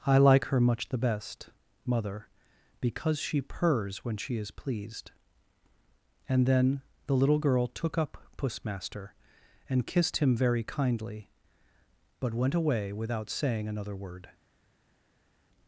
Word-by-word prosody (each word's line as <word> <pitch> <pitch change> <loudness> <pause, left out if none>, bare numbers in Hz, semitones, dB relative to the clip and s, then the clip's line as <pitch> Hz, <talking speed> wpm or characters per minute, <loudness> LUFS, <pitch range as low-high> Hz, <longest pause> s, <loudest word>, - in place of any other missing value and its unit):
I 135 -1 +6
like 135 -1 +8
her 130 - +2
much 120 -1 +2
the 130 - -1
best, 115 -3 -3 0.4
mother, 105 -4 -2 0.5
because 150 +6 -1
she 145 -1 0
purrs 120 - -1
when 115 -3 -3
she 115 +3 -3
is 105 -1 -5
pleased!" 110 -2 -7 1.2
And 130 -1 +4
then 130 +1 +4 0.3
the 140 - +2
little 140 +3 +5
girl 130 -5 +3
took 165 +7 -5
up 155 -2 -1 0.2
Puss 135 -5 -4
Master, 100 -1 -7 0.6
and 130 -2 +1
kissed 175 -1 +2
him 135 -5 +4
very 120 -1 +2
kindly, 115 -6 -3 0.9
but 125 -3 -2
went 130 +6 +1
away 130 -12 +1
without 110 +1 -4
saying 115 -7 -1
another 105 -1 -5
word. 90 -2 -11
120 Hz, 135 wpm, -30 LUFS, 110-135 Hz, 1.2 s, like